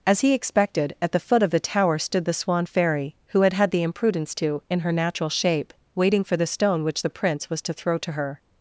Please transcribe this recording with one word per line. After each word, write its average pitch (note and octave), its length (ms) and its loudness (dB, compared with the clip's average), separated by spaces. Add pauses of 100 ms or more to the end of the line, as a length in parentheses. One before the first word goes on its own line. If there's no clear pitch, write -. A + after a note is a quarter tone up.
As G3 160 2
he C4+ 120 4
expected, G3+ 640 0
at F3 120 -2
the F3 80 0
foot A#3 240 2
of F3 80 2
the E3 80 2
tower E3+ 400 0
stood F3 260 -2
the E3+ 80 0
Swan F3 320 -2
fairy, D#3 540 -2 (100)
who G3 140 2
had F#3+ 100 4
had G3 180 2
the F3 120 0
imprudence E3+ 540 -2
to D3 340 -2
in F3+ 100 0
her E3+ 140 -2
natural E3 360 -2
shape, D#3+ 440 -2 (200)
waiting F#3+ 300 2
for E3+ 140 0
the E3 80 0
stone F3 380 0
which D#3 200 -2
the E3 80 -4
prince D#3 400 -4
was D#3+ 140 -6
to E3 100 -6
throw E3+ 260 -2
to - 120 -8
her. C#3+ 300 -6 (200)